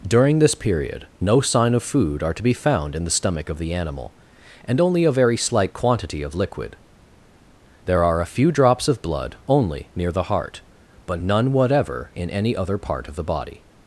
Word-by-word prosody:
During 135 +6 +5
this 150 -1 +5
period - - -4
no 125 +6 +4
sign 120 -3 +3
of 120 - +1
food 80 - -1
are 80 +1 -1
to 105 - -11
be 125 0 +4
found 120 - -1
in 80 - -5
the 85 - -5
stomach 85 -3 0
of 80 - -6
the 85 +1 -5
animal, 80 -5 -7 0.5
and 125 +8 +1
only 175 -1 +3
a 160 - +5
very 125 -3 +3
slight 100 -6 +1
quantity 120 -11 -1
of 75 - -8
liquid; - - -5 1.1
there 90 -1 +2
are 85 -1 +2
a 85 - -1
few 135 - +2
drops 130 -4 +4
of 145 -7 +1
blood 75 -5 -6
only 130 - +1
near 90 0 -2
the - - -1
heart, - - -4 0.4
but 90 -2 -5
none 105 +8 +1
whatever 135 +1 +1
in 85 -1 -7
any 110 +4 -1
other 95 +2 -3
part 100 - -7
of - - -15
the - - -6
body. - - -6
105 Hz, 200 wpm, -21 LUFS, 85-130 Hz, 1.1 s, During